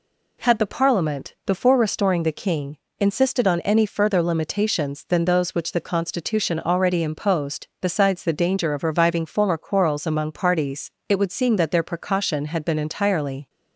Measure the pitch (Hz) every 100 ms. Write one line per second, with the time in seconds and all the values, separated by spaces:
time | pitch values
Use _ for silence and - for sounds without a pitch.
0 | _ _ _ _ - 220 208 - 269 226
1 | 156 143 - _ - 190 247 262 214 -
2 | 196 180 160 - 196 156 139 147 _ _
3 | 202 - 262 - 202 175 - 220 214 -
4 | 208 190 170 165 156 - 208 - 143 143
5 | - 175 170 180 175 175 165 170 - 170
6 | 170 175 - 214 - 156 - 180 185 175
7 | 160 156 208 170 143 - - _ 180 -
8 | 196 185 - 156 175 190 160 147 165 156
9 | 170 170 160 - 208 160 - 196 170 151
10 | 165 156 156 - 180 175 143 135 - _
11 | _ 196 196 - 247 208 160 170 165 165
12 | - 196 - 147 147 160 156 156 147 -
13 | 208 175 143 135 147 _ _